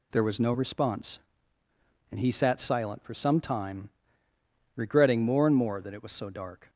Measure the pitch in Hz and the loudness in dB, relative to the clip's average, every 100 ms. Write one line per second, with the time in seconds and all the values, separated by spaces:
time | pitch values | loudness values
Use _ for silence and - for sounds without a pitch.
0 | _ 117 110 104 117 120 131 - 135 - | _ 0 0 0 0 0 -2 0 -2 -2
1 | - - _ _ _ _ _ _ _ _ | -10 -16 _ _ _ _ _ _ _ _
2 | _ 107 127 117 131 127 - 123 107 104 | _ -2 -2 2 0 0 -2 -2 -2 -8
3 | - 117 143 160 - 117 95 98 98 _ | -12 -4 2 2 0 -4 -4 -8 -12 _
4 | _ _ _ _ _ _ _ - 110 147 | _ _ _ _ _ _ _ -8 0 6
5 | 139 117 113 135 151 135 117 101 98 101 | 6 4 2 4 4 4 2 -4 -8 -12
6 | 104 - 101 98 92 87 - | -12 -10 -10 -10 -12 -14 -20